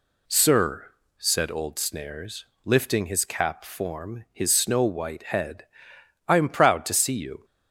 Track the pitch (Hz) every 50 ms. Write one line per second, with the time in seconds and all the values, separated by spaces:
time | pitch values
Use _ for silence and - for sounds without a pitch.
0 | _ _ _ _ _ _ - - - 156 143 113 90 73 65 - - - _ _
1 | _ _ _ _ - - - - 82 76 85 80 78 76 73 - - - - 80
2 | 73 71 73 76 87 107 - - - _ _ _ _ 107 120 131 127 - - 110
3 | 95 85 95 90 - _ - - 87 80 78 - - - - - 98 90 80 78
4 | 82 98 117 113 110 _ _ - 95 87 - - - - 120 123 127 110 90 82
5 | 80 82 78 - - - - 101 82 73 80 - - _ _ - - - - -
6 | _ _ _ _ _ - 165 175 151 139 - - 156 131 92 82 - - - -
7 | - - 131 110 76 65 67 - _ _ _ _ _ _